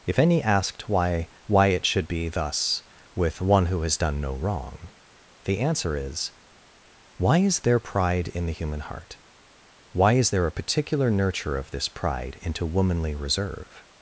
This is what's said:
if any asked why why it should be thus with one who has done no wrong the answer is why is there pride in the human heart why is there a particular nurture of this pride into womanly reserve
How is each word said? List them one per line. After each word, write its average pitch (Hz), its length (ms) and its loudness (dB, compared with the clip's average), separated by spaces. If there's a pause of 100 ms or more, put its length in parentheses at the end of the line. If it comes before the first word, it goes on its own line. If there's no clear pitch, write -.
if 90 120 0
any 165 240 4
asked - 480 0
why 87 400 0 (180)
why 98 200 6
it 92 180 2
should 87 220 0
be 82 220 -2
thus - 540 -4 (320)
with 85 260 0
one 95 260 4
who 87 140 0
has 80 160 -2
done 73 220 -2
no 67 160 -4
wrong 85 540 -6 (540)
the 98 160 -2
answer 123 360 -2
is 69 360 -6 (880)
why 117 220 2
is 190 220 0
there 120 180 4
pride 90 500 0
in 87 160 -4
the 82 80 -2
human 76 300 -4
heart - 360 -14 (760)
why 98 220 4
is 123 180 2
there 90 160 2
a 80 60 0
particular 139 580 -2
nurture 95 460 0
of 67 160 -6
this 67 160 -6
pride 65 540 -6
into 85 240 -4
womanly 82 500 0
reserve 78 720 -6 (160)